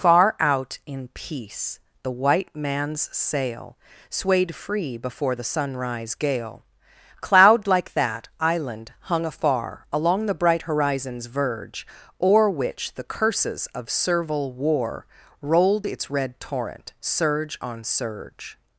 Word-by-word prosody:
Far 180 +4 +7
out 135 -4 +1
in 135 -3 -9
peace 125 - -7 0.2
the - - -4
white 140 +8 +1
man's 145 +1 -3
sail 130 -5 -2 0.3
Swayed 185 -3 +1
free 190 - -4
before 125 +2 -3
the 120 - -9
sunrise 125 -4 -3
gale. 125 -7 -3 0.5
Cloud 205 +3 +8
like 185 -2 +2
that 115 0 -1
island 145 -9 -2
hung 165 -2 -1
afar 140 -5 -2
Along 170 +8 +2
the 200 - +1
bright 170 -2 +2
horizon's 135 -6 -1
verge, 125 -2 -4 0.3
O'er 210 +3 +6
which 140 -10 -4
the 130 - -8
curses 220 - 0
of 125 -3 -7
servile 155 -6 0
war 130 -2 -1 0.3
Rolled 185 +7 +3
its - - -4
red 135 -2 -3
torrent, - - -7
surge 155 -1 0
on 115 -2 -8
surge. 110 -2 -4
145 Hz, 125 wpm, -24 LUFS, 125-170 Hz, 0.5 s, Cloud